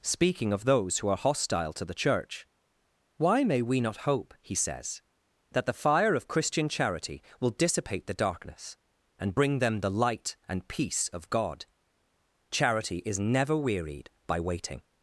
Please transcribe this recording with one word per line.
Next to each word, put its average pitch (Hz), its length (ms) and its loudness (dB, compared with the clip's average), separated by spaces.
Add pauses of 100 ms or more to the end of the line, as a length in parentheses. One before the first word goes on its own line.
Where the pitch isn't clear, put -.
Speaking 175 500 0
of 101 140 -2
those 120 340 2
who 104 80 -2
are 98 100 2
hostile 87 560 -2
to - 120 -6
the 87 80 -10
Church, - 540 -2 (680)
"Why 202 260 4
may 147 180 4
we 123 180 2
not 113 180 0
hope," 139 440 0
he - 140 -6
says, - 460 -4 (500)
"that 127 140 -2
the 123 80 0
fire 165 420 2
of 123 120 -4
Christian 156 420 0
charity 87 520 -2 (180)
will 123 120 2
dissipate 135 560 0
the 101 60 -6
darkness, - 640 -4 (420)
and 95 160 -2
bring 139 260 2
them 113 220 2
'the 98 100 0
light 113 460 -2 (100)
and 92 200 -4
peace - 420 -2
of 87 200 -12
God'? 104 360 -2 (840)
Charity 110 540 0
is 101 140 -2
never 131 380 4
wearied 90 520 -2 (180)
by 82 120 0
waiting." 82 440 -4 (200)